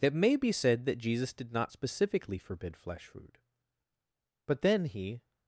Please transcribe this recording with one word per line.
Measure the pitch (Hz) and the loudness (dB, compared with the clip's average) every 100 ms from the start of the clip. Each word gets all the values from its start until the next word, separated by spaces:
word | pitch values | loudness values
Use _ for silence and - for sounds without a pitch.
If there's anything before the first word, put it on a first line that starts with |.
It | 139 | 2
may | 156 208 | 4 2
be | 285 247 | 4 0
said | - 127 117 | 2 2 4
that | 127 120 | 0 -2
Jesus | 113 117 127 | 0 0 -2
did | - 117 | -6 -4
not | 117 120 | -2 -2
specifically | - 135 - 202 196 - 95 | -4 -8 -2 0 0 -4 -8
forbid | - 90 90 80 | -8 -8 -8 -10
flesh | 87 85 - | -12 -12 -14
food. | 95 78 _ _ _ _ _ _ _ _ _ _ _ | -20 -20 _ _ _ _ _ _ _ _ _ _ _
But | - 139 | -2 2
then | 185 214 156 | 4 4 0
he | 101 95 120 _ _ | -4 -6 -8 _ _